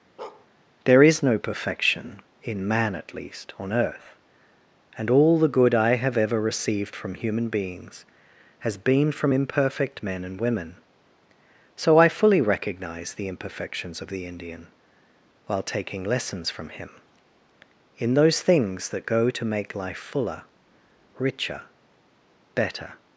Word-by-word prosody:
There 130 +2 +9
is 155 +1 +6
no 125 -6 +3
perfection, - - -2 0.2
in 100 -4 -6
man 110 -2 0
at 80 - -13
least, - - -12
on 95 +1 -9
earth, 120 +1 -3 0.8
and 110 +2 -2
all 155 +5 +7
the 160 -4 +2
good 125 -2 +5
I 115 +2 +4
have 125 0 -1
ever 110 +1 +1
received 110 -2 -2
from 95 - -8
human 115 +2 -3
beings 95 -5 -7 0.6
has 110 -3 -4
been 135 +8 +2
from 145 -1 0
imperfect 135 -2 -1
men 95 -2 -5
and 95 +2 -10
women. 105 -8 -3 1.0
So 160 -1 +5
I 165 0 +10
fully 200 +1 +4
recognize 90 -5 -3
the 100 -2 -7
imperfections 90 -2 -8
of 85 - -12
the 95 -2 -7
Indian 85 -1 -13 0.8
while - - -3
taking 95 -2 -6
lessons 100 -6 -3
from - - -12
him - - -13 1.1
in 120 +2 -1
those 155 +3 +5
things 110 - +2
that - - -7
go 115 +2 +2
to 120 - -6
make 105 -2 -4
life 95 -3 -7
fuller, - - -5 0.7
richer, 135 0 -3 0.9
better. - - -4
110 Hz, 135 wpm, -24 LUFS, 95-130 Hz, 1.1 s, I